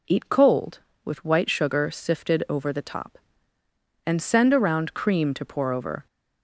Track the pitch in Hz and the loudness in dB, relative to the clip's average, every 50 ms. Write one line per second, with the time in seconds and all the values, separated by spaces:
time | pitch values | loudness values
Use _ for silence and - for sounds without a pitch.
0 | _ _ 175 208 - _ - - 277 254 160 135 - - - - _ _ _ _ | _ _ 0 0 0 _ 4 6 6 6 6 2 -2 -6 -14 -18 _ _ _ _
1 | _ - 151 - _ 160 160 165 - - - - 156 143 - 147 147 151 - - | _ -10 -10 -8 _ 0 0 2 2 -2 -2 -2 -2 0 0 -2 -2 -4 -6 -8
2 | - - 165 - - - 165 160 - - 147 143 143 147 143 - - - - - | -4 -4 -4 -4 -2 -2 -2 -2 -2 -4 -4 -4 -4 -4 -6 -6 -10 -8 -10 -10
3 | - - _ - _ _ _ _ _ _ _ _ _ _ _ _ _ _ _ _ | -10 -10 _ -20 _ _ _ _ _ _ _ _ _ _ _ _ _ _ _ _
4 | _ 165 170 165 - - - 226 240 262 277 269 220 170 160 160 160 160 _ - | _ -2 -2 -2 -2 2 2 4 4 4 4 2 2 2 0 0 -2 -4 _ -4
5 | - 208 196 170 156 147 135 - 143 - - 143 135 131 127 127 123 80 71 - | -2 0 0 2 0 -2 -2 -4 -8 -8 -4 -4 -4 -2 -4 -4 -4 -6 -8 -8
6 | - _ _ _ _ _ _ _ | -12 _ _ _ _ _ _ _